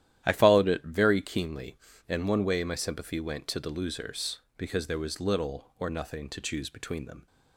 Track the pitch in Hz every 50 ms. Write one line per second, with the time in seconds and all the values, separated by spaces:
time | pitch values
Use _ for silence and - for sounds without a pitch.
0 | _ _ _ _ _ - - - 113 104 104 101 95 95 90 - - 82 82 98
1 | 107 107 101 95 - - - 98 87 80 78 71 65 65 - _ - - - -
2 | _ - 90 85 90 98 104 107 98 95 92 87 85 87 85 - - - 78 -
3 | - - - 80 80 80 76 73 - - - 85 73 82 76 85 92 85 - -
4 | - 53 - - - - - - _ _ _ - - - - 92 - 80 82 80
5 | 78 78 - - 87 98 101 87 80 69 69 69 - - _ _ 92 87 82 80
6 | 78 - - 76 73 71 - - - - - 73 67 - - - - - 87 80
7 | 67 - - - - _ _ _ _ _ _